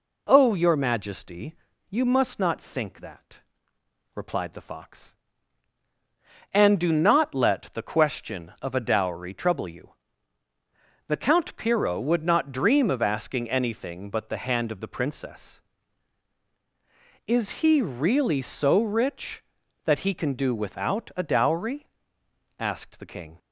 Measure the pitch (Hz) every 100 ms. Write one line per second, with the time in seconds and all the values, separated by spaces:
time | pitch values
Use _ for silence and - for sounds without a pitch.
0 | _ _ - 269 254 190 170 151 131 117
1 | 104 95 - 87 131 - _ _ _ 208
2 | 247 262 254 - 185 - - 135 104 -
3 | 87 - _ - _ _ _ _ _ _
4 | _ - - 98 87 92 - 82 - -
5 | - _ _ _ _ _ _ _ _ _
6 | _ _ _ - _ 202 208 196 170 156
7 | 180 277 311 135 117 98 - - - 160
8 | 151 - - 95 85 - 135 127 110 107
9 | 92 87 90 98 180 151 92 82 - _
10 | _ _ _ _ _ _ _ _ _ _
11 | _ 151 - 339 - - 226 233 101 90
12 | 131 165 160 170 143 131 175 285 226 123
13 | 107 107 - 123 117 131 123 110 90 85
14 | 101 107 - 104 - 120 117 98 107 -
15 | 131 - 73 - - - _ _ _ _
16 | _ _ _ _ _ _ _ _ _ _
17 | _ _ - 240 208 - 320 311 180 120
18 | 160 269 254 143 - - 143 180 226 214
19 | 262 - - - _ _ _ _ - 147
20 | 196 185 151 131 135 113 101 - 101 208
21 | - - 170 120 127 165 214 294 _ _
22 | _ _ _ _ _ - 113 92 - -
23 | 85 98 78 82 _